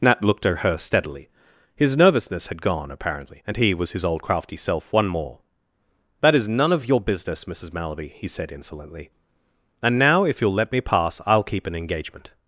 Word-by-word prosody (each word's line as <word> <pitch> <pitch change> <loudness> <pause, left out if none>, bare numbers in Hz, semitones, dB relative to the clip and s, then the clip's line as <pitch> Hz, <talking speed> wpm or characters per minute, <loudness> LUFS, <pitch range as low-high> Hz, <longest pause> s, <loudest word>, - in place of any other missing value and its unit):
Nat 120 -4 +5
looked 105 -1 +1
at - - +1
her - - 0
steadily. 70 -1 -2 0.5
His 140 -2 +2
nervousness 160 - +4
had 85 - -10
gone, 80 -8 -3
apparently, 70 0 -8
and - - -6
he 115 -5 +4
was 90 0 -3
his 90 -1 -4
old 80 -2 -2
crafty - - -3
self - - -3
one 110 -2 +3
more. 80 -8 -6 0.8
"That 155 0 +7
is 115 -7 +2
none 140 +9 +2
of 155 -9 +1
your 130 -3 +3
business, 100 -4 -4
Missus - - -8
Mallaby," 80 -3 -7
he - - -8
said - - -3
insolently. 75 +1 -12 0.7
"And 120 +1 +3
now 150 +8 +6
if 145 -9 -1
you'll 105 -4 +2
let 110 +3 0
me 130 -1 +1
pass 85 -7 0
I'll 110 -1 +5
keep 100 -1 -6
an 85 - -6
engagement." 85 0 -8
100 Hz, 195 wpm, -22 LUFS, 85-125 Hz, 0.8 s, That